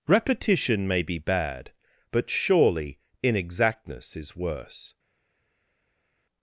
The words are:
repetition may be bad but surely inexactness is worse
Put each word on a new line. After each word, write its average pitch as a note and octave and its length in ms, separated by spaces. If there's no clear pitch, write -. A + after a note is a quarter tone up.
repetition E3 800
may F#2 160
be E2 160
bad D2+ 540
but A#2 180
surely F#2 720
inexactness G2 920
is D2+ 220
worse D#2+ 560